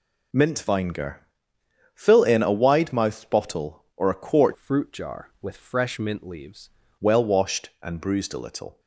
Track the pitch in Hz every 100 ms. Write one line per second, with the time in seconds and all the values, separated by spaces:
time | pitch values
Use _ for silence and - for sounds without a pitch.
0 | _ _ _ 127 151 147 - 98 90 80
1 | 71 - _ _ _ _ _ _ _ _
2 | - 226 117 117 92 104 127 147 165 123
3 | 110 - - 107 - 85 76 - _ -
4 | 95 90 - 156 135 - - 139 - -
5 | 78 50 - _ 98 - - 127 123 -
6 | 107 104 90 82 69 - - _ _ _
7 | 104 113 113 95 98 - - _ - 85
8 | 98 98 95 69 58 - 50 _